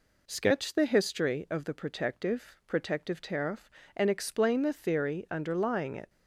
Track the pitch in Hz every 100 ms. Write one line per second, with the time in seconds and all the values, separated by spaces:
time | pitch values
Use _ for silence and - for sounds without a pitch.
0 | _ _ - - 202 277 - - 302 226
1 | 196 - 151 135 - 165 147 151 147 -
2 | 123 - 175 240 - - _ 160 - 151
3 | - 175 - 151 147 214 - - - -
4 | 202 196 - - 220 247 294 285 - 156
5 | 143 160 - 165 156 170 220 220 135 131
6 | - _